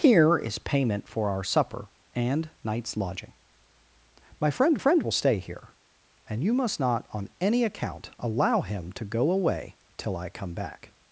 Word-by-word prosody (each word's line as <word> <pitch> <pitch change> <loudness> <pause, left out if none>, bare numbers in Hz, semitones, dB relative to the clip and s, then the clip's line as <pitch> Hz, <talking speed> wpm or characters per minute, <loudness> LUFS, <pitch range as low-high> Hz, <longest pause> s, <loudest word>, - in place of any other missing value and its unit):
Here 170 - +8
is 115 0 -3
payment 115 -6 0
for 110 -2 -1
our 95 -1 -2
supper - - 0 0.3
and 135 +7 0
night's 110 0 -3
lodging. 95 -3 -5 1.1
My 150 - +3
friend 280 - +4
friend 300 +3 +4
will - - -2
stay 135 -6 +4
here, 95 - -11 0.5
and 110 +5 -4
you 220 +7 +3
must 250 -9 +1
not 120 -3 +1
on 105 -2 -5
any 235 +5 +4
account 220 - -4
allow 115 -1 +2
him 95 -3 -6
to 110 - -7
go 115 - +1
away 185 -3 0 0.2
till 95 - -4
I 90 0 -6
come 95 -2 -8
back. - - -9
120 Hz, 165 wpm, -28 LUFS, 105-170 Hz, 1.1 s, Here